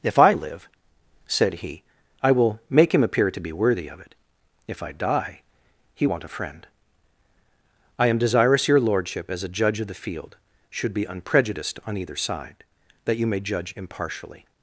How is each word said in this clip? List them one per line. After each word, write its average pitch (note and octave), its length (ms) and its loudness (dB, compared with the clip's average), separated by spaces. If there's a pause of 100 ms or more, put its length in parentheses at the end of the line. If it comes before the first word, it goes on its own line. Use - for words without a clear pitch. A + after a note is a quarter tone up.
"If - 140 2
I E3+ 160 8
live," D#2 360 -8 (580)
said G2+ 280 2
he, D#2+ 280 -12 (400)
"I C3+ 80 4
will A#2 280 4 (100)
make D#3+ 240 4
him D3 100 4
appear G#2+ 260 2
to F#2 100 -6
be E2 120 -8
worthy F#2 360 0
of C#2 120 -16
it; - 160 -20 (520)
if - 140 -10
I D2 120 -8
die, G2 480 -4 (520)
he C#3+ 140 0
want E2+ 180 -4
a D#2+ 40 -16
friend. D#2 380 -10 (1300)
I B2 80 4
am A2+ 120 2
desirous B2 500 4
your D3 120 6
lordship, F#2+ 500 -2
as F2+ 120 -6
a F#2 60 -6
judge G#2+ 320 0
of G#2+ 60 -4
the F#2 80 -12
field, - 420 -10 (320)
should A2 240 -4
be G#2 120 -2
unprejudiced F#2 840 -2
on G#2 100 -4
either F2 200 -8
side, - 480 -8 (400)
that A2+ 120 0
you A#2 100 0
may G2+ 140 0
judge G2 360 -6
impartially. - 680 -10 (180)